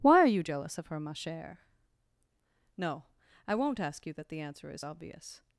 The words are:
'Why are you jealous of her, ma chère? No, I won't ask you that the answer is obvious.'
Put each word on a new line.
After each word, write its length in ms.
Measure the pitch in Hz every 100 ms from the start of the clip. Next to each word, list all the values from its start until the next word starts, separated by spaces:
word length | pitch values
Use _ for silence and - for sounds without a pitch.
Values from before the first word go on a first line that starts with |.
'Why 180 | 277 349
are 60 | 311
you 140 | 202
jealous 360 | 165 143 147 -
of 100 | 160
her, 120 | 156
ma 140 | 151
chère? 440 | 151 170 160 - 185 _ _ _ _ _ _ _ _ _ _ _
No, 300 | - 175 147 - _ _ - -
I 80 |
won't 240 | 214 285 233
ask 260 | 156 -
you 80 | -
that 160 | 156 156
the 100 | 160
answer 320 | 147 143 147
is 120 | 143
obvious.' 600 | 143 160 82 - - - _